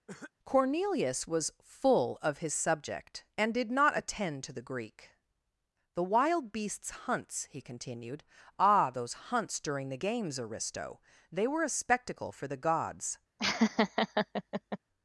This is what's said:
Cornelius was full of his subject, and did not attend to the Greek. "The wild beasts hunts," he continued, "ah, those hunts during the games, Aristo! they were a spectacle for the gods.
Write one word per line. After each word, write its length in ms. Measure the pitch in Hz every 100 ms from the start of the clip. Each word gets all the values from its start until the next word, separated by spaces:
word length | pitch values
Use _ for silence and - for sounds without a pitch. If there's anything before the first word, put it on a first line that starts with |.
| - 196 294 _
Cornelius 840 | - 262 262 311 403 320 135 131 -
was 240 | 165 151 _
full 560 | - - 269 214 117 110
of 160 | 160 143
his 160 | 160
subject, 720 | - 175 156 127 87 - - _ -
and 160 | 220
did 160 | 233 226
not 260 | 254 294 226
attend 480 | - - 185 139
to 80 | 131
the 100 | 127
Greek. 520 | 123 127 110 - - _ _ _ _ _ _ _ _
"The 100 | -
wild 480 | 185 220 294 339 233
beasts 380 | 220 208 - -
hunts," 560 | - - 196 - - -
he 160 | 143
continued, 640 | - 120 - 117 117 147 _ - - -
"ah, 320 | 190 202 143
those 240 | 123 120
hunts 460 | - - 240 196 -
during 300 | - 143 135
the 80 |
games, 440 | 131 190 240 185 127
Aristo! 640 | 113 104 - - 69 60 _ - _
they 160 | 160 233
were 160 | 311
a 60 | 302
spectacle 600 | - - 247 - - 101
for 160 | - 135
the 100 | 139
gods. 600 | 160 160 107 85 - - _ _ 202 - 220 - 208 - 220 - - - _ - _ 202 _ _